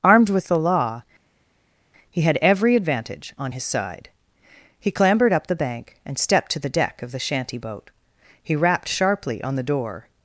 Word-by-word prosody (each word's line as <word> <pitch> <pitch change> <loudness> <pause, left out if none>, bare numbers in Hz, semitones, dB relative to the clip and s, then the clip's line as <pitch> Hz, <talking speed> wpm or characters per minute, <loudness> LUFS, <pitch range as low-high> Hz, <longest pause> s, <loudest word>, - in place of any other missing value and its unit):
Armed 210 +3 +8
with 190 -2 0
the 175 -2 +2
law, 160 -9 0 1.0
he 170 - -3
had 160 -1 +3
every 225 +5 +5
advantage 145 - -3
on 135 -1 -6
his 130 0 -7
side. - - -4 0.7
He 200 - -2
clambered 205 +6 +4
up 155 - 0
the 180 - -1
bank 125 -7 -6
and 140 -1 -9
stepped - - +3
to - - -3
the - - -5
deck - - -1
of 120 0 -10
the 130 - -7
shanty 130 -3 -3
boat. 110 -3 -12 0.5
He 160 - -2
rapped 175 +3 +1
sharply 190 - -1
on 135 +1 -4
the 130 - -3
door. 130 -6 -4
155 Hz, 180 wpm, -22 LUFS, 125-190 Hz, 1.0 s, Armed